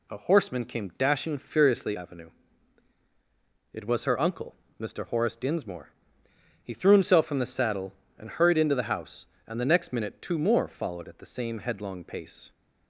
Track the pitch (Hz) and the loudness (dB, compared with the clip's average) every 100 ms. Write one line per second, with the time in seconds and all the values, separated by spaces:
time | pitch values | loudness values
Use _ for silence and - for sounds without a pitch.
0 | _ 104 - 196 - 127 120 123 98 _ | _ -10 4 4 4 -4 -4 -6 -6 _
1 | 135 143 160 143 - 156 147 117 110 104 | 0 0 -2 -6 -2 4 4 4 -2 -6
2 | 87 85 82 _ _ _ _ _ _ _ | -8 -14 -18 _ _ _ _ _ _ _
3 | _ _ _ _ _ _ _ - 104 120 | _ _ _ _ _ _ _ -10 -2 -2
4 | - 120 160 - - _ _ _ 107 - | 0 0 0 -2 -12 _ _ _ -8 -6
5 | 95 117 117 - 131 165 110 87 - _ | -4 0 0 -2 -4 -4 -6 -12 -12 _
6 | _ _ _ _ _ _ - 113 190 202 | _ _ _ _ _ _ -12 2 6 6
7 | 185 175 - 139 120 - 117 101 95 _ | 8 4 4 -2 -2 0 -2 -2 -6 _
8 | _ _ 107 - 170 160 156 131 113 98 | _ _ -14 2 4 4 2 2 0 -4
9 | 80 - - _ - 113 127 175 - 123 | -6 -16 -20 _ -8 -2 2 2 2 -4
10 | 107 - - 160 165 220 90 - 101 87 | -4 -6 -4 -2 2 2 0 -4 -6 -6
11 | 85 - - - 117 113 123 101 101 92 | -10 -14 -12 -6 -6 -4 -6 -6 -6 -8
12 | 87 90 80 - - _ _ _ | -8 -10 -10 -18 -20 _ _ _